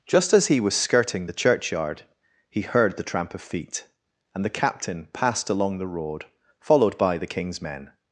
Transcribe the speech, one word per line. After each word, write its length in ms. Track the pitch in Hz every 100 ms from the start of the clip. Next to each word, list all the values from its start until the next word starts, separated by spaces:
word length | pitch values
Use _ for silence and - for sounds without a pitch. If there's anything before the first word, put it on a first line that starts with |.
Just 280 | - 180 -
as 140 | 208 -
he 120 | 139
was 160 | 101
skirting 520 | - - 123 117 98
the 80 | 87
churchyard 680 | 85 127 95 - 85 78 78 - _ _ _ _
he 120 | 107
heard 360 | 95 123 107 92
the 60 |
tramp 300 | - 90 85
of 80 | -
feet, 460 | - 90 - - - _ _ _ _
and 100 | 95
the 40 | 101
captain 580 | - 139 - - 85 78
passed 380 | - 123 113 -
along 300 | 98 98 95
the 80 | 92
road, 380 | 85 78 78 - _ _ _
followed 360 | - 151 107 -
by 180 | 95 85
the 100 | 90
King's 360 | - 90 87
men. 280 | 80 71 67 _ _